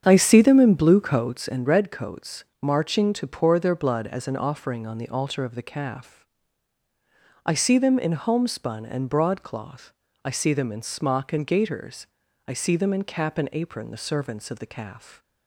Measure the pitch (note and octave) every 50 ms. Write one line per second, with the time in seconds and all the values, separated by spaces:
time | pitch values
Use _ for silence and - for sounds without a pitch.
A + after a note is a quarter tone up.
0 | - F#3+ F#3+ F#3 - - - A3 A3+ C4+ C4+ C4+ C4 A3+ F#3+ C#3+ D#3 D#3+ F#3 G#3
1 | - - D3 A#2+ A#2 B2 B2 - - - - B2+ B2 C3 D#3 G3+ G#3 - - -
2 | A#2+ - F2 - - - - - - _ _ _ - C#3+ C#3+ D3 D#3 - - A3
3 | G#3 G#3 G3+ - - C3+ - - E3 E3 E3+ E3+ E3 F3+ F3 - D3 C3 A#2+ A2+
4 | A2 - - B2 - C3 C3+ C3+ - C#3+ D3 - - C#3 B2 A#2 A2 A2 A2+ A2+
5 | A#2 - - C3 C3+ C3+ - - C3+ A#2+ A#2 A#2+ - - - D3 C#3+ C3 G#2+ C3+
6 | B2 - _ _ _ _ _ _ _ _ _ _ _ _ _ _ _ _ _ _
7 | _ _ _ _ _ _ _ _ _ - D#3+ - - - B3 B3+ C4 C4+ C4 B3+
8 | - E3 E3+ C#3+ - A3+ A#3 A#3+ B3 A#3 - - - B2 A2 A2 A2 - - B2+
9 | C3+ B2 C#3+ D3+ D#3+ F3 G3 F#3+ _ - - A2 G#2+ - C3 - - - _ _
10 | _ _ _ _ _ C3+ B2 - - D#3 D3 C3+ C3 A#2 G#2 A2 - - - -
11 | - C3+ C3 C3 C3 - - D3+ D3 - E3+ G3 A3 - B2 - - - - -
12 | - _ _ _ _ _ _ _ _ - C3 - - - F3 E3 G3 G3 G3 F#3+
13 | G3 - - - D#3 D#3 - - D3 - - D#3 E3 _ - A#2 A2 A2+ A2+ A2+
14 | - - D#3+ D3 C3+ - A2+ G#2 - - B2 - A2+ _ - - A2 G2 F2 -
15 | - - - _ _ _ _ _ _